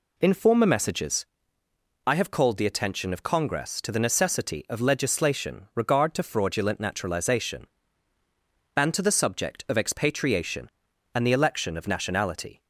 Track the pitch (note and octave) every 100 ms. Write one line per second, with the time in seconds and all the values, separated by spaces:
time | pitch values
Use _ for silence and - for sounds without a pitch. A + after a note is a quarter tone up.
0 | _ _ F3+ F#3+ A3 A#3 G#3+ A2+ - F2
1 | D2+ - - _ _ _ _ _ _ _
2 | - D3+ G3 - B2+ G#2+ G#2 - G2+ F#2+
3 | F#2 F2+ - E3 C#3+ E2+ - - - G#2+
4 | A#2 - F#3 - - D2+ - A2+ B2+ C3+
5 | C3+ - D3+ C3+ - G#2 G2 - A2+ C#3
6 | D#3 - - A2 F#2+ - G2+ G#2+ G#2 -
7 | F#2+ F2 F#2 B2 - B1 - _ _ _
8 | _ _ _ _ _ _ _ - D3 D#3+
9 | G3 - A2 F#2+ D#2 - - A2 - -
10 | D3+ - D3 F#2+ E2 - B1 _ _ _
11 | _ B2 A#2+ B2+ D3 - - E2 G2+ F2+
12 | - F#2 G2+ D#2+ - -